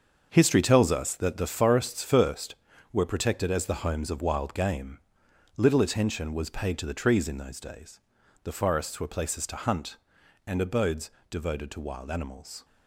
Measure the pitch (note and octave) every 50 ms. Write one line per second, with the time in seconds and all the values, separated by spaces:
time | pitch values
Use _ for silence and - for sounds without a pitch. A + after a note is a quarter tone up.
0 | _ _ _ _ _ _ - E3 D#3+ - - F#2 F2 - B2+ C3 A2 D#2+ E2+ C2
1 | C2+ - - - F#2 F2+ E2+ - F2+ - - - A2+ A2+ A#2+ B2+ B2+ - - -
2 | - - - C3 G2 D2+ - - - - - _ _ _ _ - _ _ - G#2+
3 | F2+ - - F#2 - A#2 G2+ - G2 F2 F#2 F#2 - - F2+ - - E2+ D#2+ D#2
4 | D#2 D#2 E2 C#2+ E2+ E2 D2 C#2+ C#2+ C#2+ - - F2+ G2 F2 C2+ C2+ C2 C#2 -
5 | _ _ _ _ _ _ _ _ _ _ _ - G#2+ C#3 C#3 C#3 G2+ - - G#2+
6 | G#2+ A2 - - D#2+ D#2 D#2 D#2+ D#2+ - - - - F#2+ F2 - D#2+ D2 C#2 -
7 | - A#2+ A#2+ G2+ D2+ D#2+ C#2+ C2+ C2+ C2 C2 - - C#2 - - - - - _
8 | _ _ _ _ _ _ _ _ _ - - - G2+ F#2+ E2+ D#2 D2+ - - -
9 | E2 D2 - F#2+ D#2+ D#2 - - - - - - - A#2 G#2+ E2 - - - _
10 | _ _ _ _ _ _ _ _ _ - F#2 F#2 F#2 F2+ F2+ A#2 A2 E2+ D#2+ D#2
11 | - - _ _ _ _ - E2+ D#2 E2+ D2+ C#2+ D2 C#2 - - D2 C#2+ C2+ B1+
12 | B1+ C#2 D#2 E2+ D2+ C2+ C2 C2 - - - - _ _ _ _ _